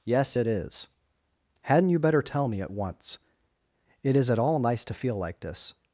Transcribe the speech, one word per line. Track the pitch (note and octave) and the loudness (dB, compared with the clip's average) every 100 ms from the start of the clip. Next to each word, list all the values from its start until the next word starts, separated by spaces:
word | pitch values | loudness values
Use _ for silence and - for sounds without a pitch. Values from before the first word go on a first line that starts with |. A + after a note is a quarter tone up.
'Yes, | - B2 C#3 | 0 0 2
it | B2+ A2+ | 0 0
is.' | G#2 C2+ - - _ _ _ _ _ _ _ | -2 -4 -12 -16 _ _ _ _ _ _ _
'Hadn't | - D3 F3+ | 2 4 4
you | E3+ | 4
better | D#3 D#3 | 4 2
tell | - C#3+ C3+ | 0 -2 -2
me | G2+ | -2
at | F#2+ | -4
once? | G2 F#2+ - - - _ _ _ _ _ _ _ _ | -4 -4 -4 -10 -10 _ _ _ _ _ _ _ _
It | C3+ | 2
is | C3+ B2+ | 2 4
at | A2+ | 2
all | C3 D#3+ | 2 2
nice | A#2 A#2+ | 0 -2
to | - | -6
feel | - B2+ | -6 -4
like | G#2 E2+ - | -4 -6 -8
this. | E2 - - - _ | -10 -6 -8 -8 _